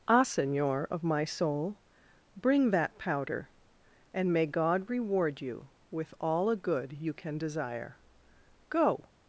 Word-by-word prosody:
Ah, 235 +3 +9
señor 140 - +1
of 175 -1 -4
my 155 -2 +2
soul! 160 +4 -1 0.6
bring 260 +4 +5
that 170 -5 +2
powder, 140 -6 -3 0.6
and 185 -1 +1
may 165 -1 +4
God 170 +6 +1
reward 195 - 0
you 135 +2 -8 0.2
with 160 -2 -5
all 165 +6 +2
a 230 - +3
good 175 -5 -2
you 155 +1 -4
can 150 0 -7
desire. 150 -7 -5 0.7
Go! - - +2
160 Hz, 135 wpm, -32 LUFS, 150-190 Hz, 0.7 s, Ah